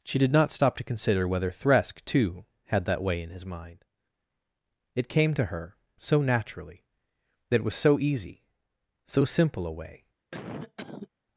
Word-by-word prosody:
She 135 Hz, -, -2 dB
did 135 Hz, -1 st, +4 dB
not 155 Hz, 0 st, +5 dB
stop 135 Hz, -3 st, +2 dB
to -, -, -6 dB
consider 110 Hz, -6 st, 0 dB
whether 90 Hz, 0 st, -2 dB
Thresk, 135 Hz, +7 st, +2 dB
too, 95 Hz, -, 0 dB, 0.2 s
had 100 Hz, -4 st, -1 dB
that 95 Hz, -, -2 dB
way 90 Hz, -3 st, -2 dB
in 85 Hz, -, -12 dB
his 90 Hz, +1 st, -14 dB
mind. 85 Hz, -1 st, -13 dB, 1.1 s
It 125 Hz, 0 st, -3 dB
came 155 Hz, -1 st, +3 dB
to 135 Hz, -4 st, 0 dB
her 85 Hz, 0 st, -10 dB, 0.2 s
so 150 Hz, -3 st, +2 dB
naturally; 120 Hz, -6 st, -3 dB, 0.7 s
that 120 Hz, -2 st, +3 dB
it -, -, -9 dB
was 110 Hz, -, -3 dB
so 145 Hz, -2 st, +4 dB
easy, 140 Hz, -10 st, -4 dB, 0.6 s
so 140 Hz, +1 st, +2 dB
simple 130 Hz, -, +1 dB
a -, -, -7 dB
way. 80 Hz, 0 st, -14 dB
110 Hz, 160 wpm, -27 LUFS, 90-140 Hz, 1.1 s, not